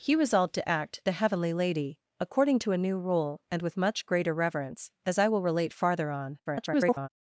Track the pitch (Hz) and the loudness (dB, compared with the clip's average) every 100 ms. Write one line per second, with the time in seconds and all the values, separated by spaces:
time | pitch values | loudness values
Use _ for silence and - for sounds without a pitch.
0 | - 320 285 196 180 - - 160 151 - | 2 2 4 2 2 -2 -2 -2 -4 -6
1 | - 175 214 180 170 170 180 160 139 - | -4 0 0 0 0 0 0 0 -4 -8
2 | _ _ 185 - 277 254 214 180 185 190 | _ _ -2 2 4 4 2 0 0 -2
3 | 180 175 147 147 _ 170 170 190 190 - | 0 0 0 -6 _ -4 -4 0 -2 -2
4 | - 175 170 156 170 156 135 156 - _ | -2 0 0 0 -2 -2 -6 -10 -16 _
5 | - 180 208 214 180 165 160 - 175 170 | -4 2 2 2 2 0 -2 0 0 0
6 | 151 143 135 147 - 143 - 285 180 - | -2 -4 -8 -8 -6 -6 0 2 2 0
7 | 135 _ | -6 _